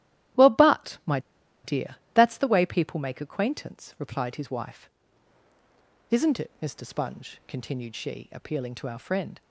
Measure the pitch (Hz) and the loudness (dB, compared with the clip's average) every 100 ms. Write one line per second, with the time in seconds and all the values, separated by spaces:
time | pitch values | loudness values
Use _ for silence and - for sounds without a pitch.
0 | _ _ _ - 262 220 302 - - - | _ _ _ 8 8 10 6 6 -4 -10
1 | - 139 - _ _ _ - 139 - - | -2 -2 -4 _ _ _ -6 -4 -4 -14
2 | _ - 233 - 262 196 180 - 156 160 | _ 4 4 4 2 2 2 0 -2 -4
3 | 139 131 147 - 214 294 - - - - | -6 -8 -10 -4 -4 -4 -12 -16 -20 -12
4 | - - 123 120 139 123 113 - - _ | -8 -4 -6 -6 -8 -8 -8 -14 -20 _
5 | _ _ _ _ _ _ _ _ _ _ | _ _ _ _ _ _ _ _ _ _
6 | _ 240 320 247 - _ 151 - 123 - | _ 0 2 0 -6 _ -10 -8 -10 -6
7 | 127 135 135 - - 131 - 131 120 - | -6 -8 -18 -20 -12 -12 -8 -8 -8 -10
8 | - 120 117 - - 151 123 120 131 117 | -10 -10 -14 -18 -8 -6 -6 -10 -10 -10
9 | - 190 165 196 _ | -6 -6 -6 -14 _